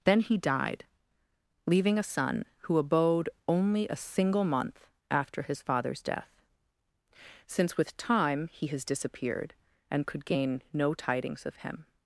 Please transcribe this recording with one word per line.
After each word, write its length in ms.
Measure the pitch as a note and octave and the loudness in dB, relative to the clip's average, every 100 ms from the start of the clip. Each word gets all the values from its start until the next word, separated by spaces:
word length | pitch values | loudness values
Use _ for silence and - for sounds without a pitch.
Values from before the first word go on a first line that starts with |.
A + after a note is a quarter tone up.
Then 160 | - G#3 | 6 4
he 160 | G#3+ G#3+ | 4 0
died 480 | D3 C3+ C3+ - - _ _ _ _ _ _ _ - | 0 0 -2 -6 -14 _ _ _ _ _ _ _ 2
leaving 300 | F3+ F#3+ G#3 | 4 4 0
a 60 | |
son 420 | G#3 - C3 - - _ | 0 -2 -2 -2 -6 _
who 160 | - D#3+ | 0 0
abode 520 | D3 D#3+ E3 E3 D#3+ - - | 4 4 4 2 -2 -6 0
only 400 | F3 G3+ G#3 G#3+ | 2 2 0 -2
a 80 | |
single 480 | - - - F#3+ G3+ | -6 -4 0 2 2
month 460 | F#3+ C3 - - - _ _ | 2 0 -2 -8 -20 _ _
after 320 | C#3+ C#3 - | -2 0 -8
his 180 | D3+ C#3+ | -6 -6
father's 400 | - B2+ B2+ C#3 | -2 -2 -2 -6
death; 260 | - - - _ _ _ _ _ _ _ _ - - - - | -6 -6 -8 _ _ _ _ _ _ _ _ -20 -20 -20 -6
since 300 | - F3 - | 0 0 0
with 180 | D#3 - | -2 -4
time 500 | - A3+ D3+ C#3+ E3 | 0 2 4 0 -4
he 160 | - D3 | -6 -4
has 160 | C#3 | -4
disappeared 680 | - C#3 C3 - B2 - - - _ _ _ | -4 -4 -4 -4 -4 -4 -8 -14 _ _ _
and 180 | D3 D3 | -4 -2
could 180 | D3 | -8
gain 360 | - C#3 C3+ C3 _ | -2 -2 0 -4 _
no 200 | D3+ C#3+ | 0 0
tidings 520 | D#3 - B2+ C3+ D3 | 0 -2 -2 -4 -6
of 120 | - - | -10 -10
him. 280 | - D#3+ - _ | -12 -12 -16 _